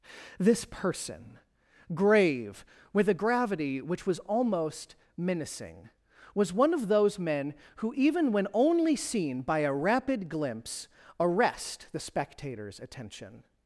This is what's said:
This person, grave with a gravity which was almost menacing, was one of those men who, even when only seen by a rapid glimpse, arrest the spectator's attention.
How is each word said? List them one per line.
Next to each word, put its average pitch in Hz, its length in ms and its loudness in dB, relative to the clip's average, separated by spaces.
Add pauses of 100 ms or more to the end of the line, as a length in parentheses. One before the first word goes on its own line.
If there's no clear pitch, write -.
(380)
This 226 260 4
person, - 720 -8 (540)
grave 165 720 4 (280)
with 202 160 4
a 208 40 4
gravity 185 680 0
which 170 240 -6
was 180 140 0
almost 202 760 -2 (220)
menacing, 131 720 -6 (460)
was 202 180 2
one 262 200 4
of 262 160 -2
those 208 300 4
men 147 360 -2 (220)
who, 220 180 -4
even 285 380 2
when 202 220 2
only 320 420 4
seen 139 460 -2
by 156 180 0
a 143 120 2
rapid 208 560 0
glimpse, 143 600 -6 (300)
arrest 175 760 0
the 156 60 -8
spectator's 123 800 -8
attention. 113 680 -16 (200)